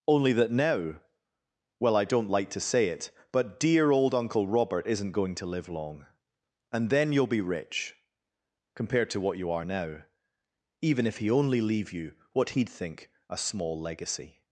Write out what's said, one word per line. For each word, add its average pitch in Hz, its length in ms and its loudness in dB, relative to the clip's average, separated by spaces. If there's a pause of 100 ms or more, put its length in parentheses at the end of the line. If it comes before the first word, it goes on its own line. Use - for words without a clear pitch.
"Only 139 260 4
that 113 180 4
now 117 500 0 (800)
well 113 140 4
I 101 100 4
don't 113 240 0
like 98 220 0
to - 80 -6
say 110 300 2
it, 80 200 -8 (220)
but 117 280 -2
dear 160 300 4
old 135 240 4
uncle 113 340 0
Robert 98 380 0
isn't 101 280 -2
going 95 220 0
to 90 120 -8
live 87 200 -6
long, 76 380 -10 (680)
and 113 200 0
then 147 200 2
you'll 139 140 4
be 110 160 0
rich, - 540 -4 (800)
compared 117 340 -2
to 110 100 -4
what 92 200 -2
you 90 100 -4
are 85 160 -2
now, 85 400 -4 (760)
even 127 260 2
if 104 120 -4
he 107 120 -2
only 131 300 2
leave 107 320 -2
you 82 220 -8 (180)
what 131 180 0
he'd 123 180 0
think - 440 -12 (180)
a 90 80 -6
small 82 420 -6
legacy." 80 600 -10 (120)